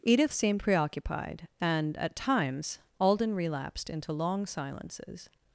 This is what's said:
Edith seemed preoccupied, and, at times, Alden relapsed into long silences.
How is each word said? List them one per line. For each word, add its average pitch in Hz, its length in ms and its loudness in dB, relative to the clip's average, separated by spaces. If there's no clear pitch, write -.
Edith 247 300 6
seemed 208 320 0
preoccupied, 165 880 0
and, 156 340 2
at - 220 -4
times, 151 600 0
Alden 208 340 4
relapsed 160 560 -4
into 160 220 -6
long 180 340 -2
silences. - 840 -10